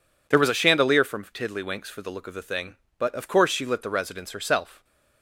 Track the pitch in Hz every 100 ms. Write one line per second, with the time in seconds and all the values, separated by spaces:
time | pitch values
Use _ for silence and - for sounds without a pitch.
0 | _ _ _ 143 135 117 165 160 131 143
1 | 131 110 98 - 113 101 92 95 - -
2 | 95 92 95 92 - 90 92 - _ _
3 | 120 127 - 190 180 - 127 120 107 101
4 | 92 92 90 101 - 127 85 - _ _
5 | _ _